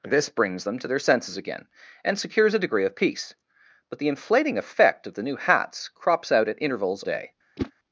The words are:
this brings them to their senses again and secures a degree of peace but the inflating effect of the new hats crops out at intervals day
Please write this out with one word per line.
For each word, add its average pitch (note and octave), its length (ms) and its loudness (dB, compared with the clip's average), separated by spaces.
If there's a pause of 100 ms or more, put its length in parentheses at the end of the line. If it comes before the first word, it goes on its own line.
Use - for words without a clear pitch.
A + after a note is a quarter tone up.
this C#3 260 0
brings F#2 360 0
them A2 160 -4
to - 80 -8
their C3 120 -2
senses A#2+ 360 2
again - 320 -10 (380)
and G3 120 0
secures G#3+ 360 2
a A3 60 0
degree A2 260 0
of F#2+ 100 -2
peace - 400 -2 (540)
but - 100 -12
the D3 80 -2
inflating A3 500 0
effect - 480 2
of F#2+ 100 -12
the G#2 80 -6
new C3+ 120 -4
hats - 540 -2
crops - 420 -2
out A2 160 4
at G#2 140 -4
intervals G2+ 420 -2
day - 320 -8 (580)